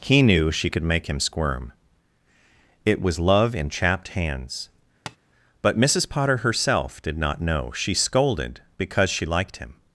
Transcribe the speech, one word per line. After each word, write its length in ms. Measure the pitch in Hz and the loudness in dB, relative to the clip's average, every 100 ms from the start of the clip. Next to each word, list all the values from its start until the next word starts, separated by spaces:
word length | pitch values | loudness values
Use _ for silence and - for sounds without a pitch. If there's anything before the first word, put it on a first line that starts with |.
He 220 | - 139 | 6 6
knew 280 | 127 87 78 | 8 6 4
she 200 | - 85 | 0 -2
could 120 | 87 | -2
make 240 | 80 82 - | 0 0 -2
him 120 | 71 | -4
squirm. 540 | - 82 76 64 62 _ _ _ _ _ _ _ _ _ _ _ | -4 -2 -4 -4 -10 _ _ _ _ _ _ _ _ _ _ _
It 140 | 107 104 | 0 2
was 200 | 92 80 | 0 0
Love 340 | 87 101 117 | 4 4 4
in 160 | 117 73 | -2 -6
Chapped 400 | - 90 92 - | 0 0 0 -4
Hands, 600 | 95 80 67 64 - - _ _ _ - _ _ _ _ _ | -4 -4 -6 -10 -12 -14 _ _ _ -18 _ _ _ _ _
but 160 | 104 110 | 0 2
Missus 280 | 135 185 | 2 2
Potter 320 | - 147 139 127 | -2 -2 0 0
herself 640 | 120 107 - 107 65 - | 0 0 0 0 -2 -8
did 160 | 85 78 | -8 -4
not 240 | 76 71 | -4 -2
know 300 | 82 78 62 | -2 -2 -4
she 200 | - - | -6 -4
scolded 680 | 92 - - 139 90 62 - _ _ | -2 0 0 0 -2 -6 -12 _ _
because 320 | 92 - 95 | -4 0 0
she 160 | - | 0
liked 320 | 80 85 98 - | -2 -2 -4 -10
him. 180 | 64 - _ | -18 -18 _